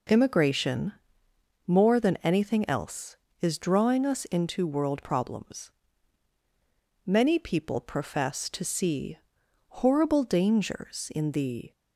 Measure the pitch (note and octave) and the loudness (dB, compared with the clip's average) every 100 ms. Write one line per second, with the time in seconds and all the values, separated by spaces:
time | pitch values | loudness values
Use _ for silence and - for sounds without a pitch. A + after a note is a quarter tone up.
0 | - A3 C4 F3+ D3 C3+ C#3 B2+ D#3+ - | 4 4 4 4 2 2 -2 -4 -6 -8
1 | _ _ _ _ _ _ - F3 A3 A#3+ | _ _ _ _ _ _ 2 4 6 4
2 | G#3 E3 E3 F#3+ G3+ A3 G#3 B2 D2+ - | 2 2 0 0 0 -2 0 -2 -4 -12
3 | - - _ _ E3+ D#3 F3 F#3+ A#3 C4 | -16 -20 _ _ -2 -2 0 2 4 2
4 | C#4 C4 - F3 E3+ - F3 C#3+ C#3+ C#3 | 0 -4 -2 -2 -2 -2 -2 -2 -2 -4
5 | - C3+ A#2 A2 - - - _ _ _ | -2 -4 -2 -10 -14 -18 -20 _ _ _
6 | _ _ _ _ _ _ _ _ _ _ | _ _ _ _ _ _ _ _ _ _
7 | - G3+ C4+ E4 - E3 - - - C#3+ | 0 2 4 0 -2 -4 -2 -6 -4 -6
8 | - D3+ C3 - - - F3 - F3+ C#3 | -4 -4 -4 -6 -10 -8 -8 -2 -2 -2
9 | C3+ D#3+ _ _ _ _ _ - B3+ C#4+ | -6 -14 _ _ _ _ _ 0 2 4
10 | D#4+ D4+ A#3+ F3 G3 A3+ F3+ - - - | 4 2 2 2 4 2 0 -8 -10 -12
11 | - D#3 D3+ D3 C3+ A#2 - _ _ | -8 -4 -2 -2 -4 -6 -12 _ _